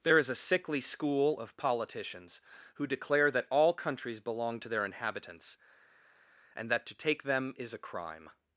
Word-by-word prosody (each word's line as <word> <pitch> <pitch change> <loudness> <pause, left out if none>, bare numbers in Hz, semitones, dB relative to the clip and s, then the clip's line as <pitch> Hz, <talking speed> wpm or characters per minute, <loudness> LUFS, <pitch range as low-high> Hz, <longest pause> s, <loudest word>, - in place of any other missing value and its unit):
There 160 -1 +8
is 145 -5 +5
a 130 - -1
sickly 160 -3 +1
school 145 +2 +1
of 115 -2 -11
politicians 90 -6 -3 0.3
who 145 - -3
declare 145 +2 +4
that 125 -4 0
all 155 +5 +7
countries 130 -9 -5
belong 115 +1 -4
to - - -9
their - - +1
inhabitants, - - -7 1.0
and 115 +2 -7
that 120 - +3
to - - -9
take 155 -2 0
them 130 -1 0
is 120 -2 -8
a - - -11
crime. 80 -1 -10
130 Hz, 170 wpm, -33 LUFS, 115-145 Hz, 1.0 s, There